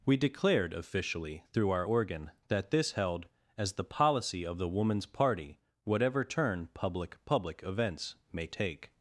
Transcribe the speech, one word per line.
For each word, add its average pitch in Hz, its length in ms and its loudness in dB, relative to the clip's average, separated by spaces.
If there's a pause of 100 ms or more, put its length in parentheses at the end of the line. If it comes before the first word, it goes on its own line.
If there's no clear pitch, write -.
We 135 120 6
declared 135 560 2
officially 82 680 -4 (100)
through 107 160 4
our 90 160 2
organ 92 480 0 (180)
that 101 240 0
this 156 200 2
held 90 340 -2 (320)
"as 101 160 -2
the - 100 -4
policy 123 640 0
of 87 140 -6
the 90 100 0
Woman's 104 380 0
Party, 87 520 -2 (260)
whatever 127 380 2
turn 98 520 -2
public 87 500 -4
public 92 380 -2
events 95 520 -4 (160)
may 82 140 -4
take." 82 460 -6 (100)